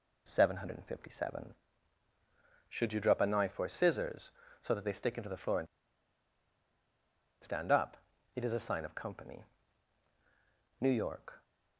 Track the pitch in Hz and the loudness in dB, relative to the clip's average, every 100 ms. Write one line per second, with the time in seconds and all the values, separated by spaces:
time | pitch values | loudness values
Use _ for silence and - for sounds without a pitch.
0 | _ _ - - 95 95 92 - - - | _ _ -4 4 4 4 -6 -10 -8 -10
1 | - - - 50 - - _ _ _ _ | -8 -6 -4 -4 -10 -16 _ _ _ _
2 | _ _ _ _ _ _ _ - 113 107 | _ _ _ _ _ _ _ -2 0 2
3 | 107 101 101 104 98 - 92 - 175 120 | 6 6 6 4 2 0 -4 4 4 4
4 | 82 - - - - - - 107 98 98 | -4 -6 -12 -16 -20 -16 -2 0 0 0
5 | 123 117 104 92 - 95 80 _ _ _ | -2 -2 -8 -6 -2 -2 -2 _ _ _
6 | _ _ _ _ _ _ _ _ _ _ | _ _ _ _ _ _ _ _ _ _
7 | _ _ _ _ - 78 87 135 78 - | _ _ _ _ -6 -4 2 2 2 -8
8 | _ _ _ - 117 113 - 90 78 - | _ _ _ -6 -2 -2 -2 -2 -4 -6
9 | 107 98 76 - - _ _ _ _ _ | -8 -8 -12 -14 -16 _ _ _ _ _
10 | _ _ _ _ _ _ _ _ 131 120 | _ _ _ _ _ _ _ _ 0 2
11 | 90 - - - _ _ _ | -2 -6 -14 -20 _ _ _